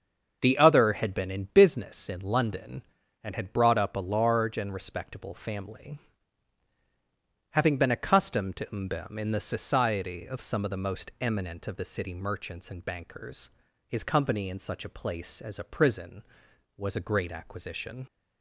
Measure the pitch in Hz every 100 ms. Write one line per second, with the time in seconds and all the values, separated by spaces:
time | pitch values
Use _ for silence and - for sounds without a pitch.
0 | _ _ _ _ 127 131 156 147 110 104
1 | 110 95 95 95 95 196 196 - - -
2 | - 90 95 120 113 - 120 127 _ _
3 | _ _ 107 98 95 - 117 113 101 101
4 | 90 104 113 117 113 113 101 95 - 92
5 | - 104 92 87 - 104 95 113 - 147
6 | _ _ _ _ _ _ _ _ _ _
7 | _ _ _ _ _ 151 156 135 131 123
8 | - 196 - 113 95 - - 104 95 82
9 | 85 107 107 107 - 113 - 135 120 104
10 | 92 87 - 131 - 110 101 95 95 92
11 | - _ 123 104 90 82 - 95 92 -
12 | 95 87 98 101 - 85 - 90 87 90
13 | - - 117 - - _ _ _ _ 117
14 | - 151 135 107 95 95 - 95 101 -
15 | 107 85 - - 110 101 - - 147 104
16 | 87 95 - - _ _ _ - 98 101
17 | 92 104 87 85 - 92 85 82 - 127
18 | 131 _ _ _